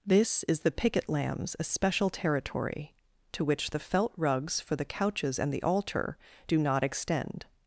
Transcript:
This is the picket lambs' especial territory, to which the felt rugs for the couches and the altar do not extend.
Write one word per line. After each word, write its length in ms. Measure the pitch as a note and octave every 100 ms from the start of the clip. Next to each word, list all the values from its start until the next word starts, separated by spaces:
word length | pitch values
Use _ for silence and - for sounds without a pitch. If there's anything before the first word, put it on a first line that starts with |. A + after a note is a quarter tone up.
This 380 | G3+ G3 A3+ - -
is 140 | D#3+
the 100 | -
picket 360 | - A#3 - -
lambs' 480 | D3+ C3+ C#3 - -
especial 500 | D#3+ - G3 - G3
territory, 840 | - E3+ C#3+ - - - - D3 _ _ _ _
to 120 | -
which 240 | D3 C#3+ -
the 100 | D3+
felt 340 | - F#3 A3 -
rugs 420 | D#3 C3 D#3 -
for 160 | -
the 100 | C#3+
couches 520 | D3 - G3+ - C#3 C3+
and 160 | C#3+
the 80 | C3+
altar 560 | - F#3+ - - - - - - -
do 100 | D#3+
not 280 | D3 C3+
extend. 640 | C#3 - - D#3 - - - _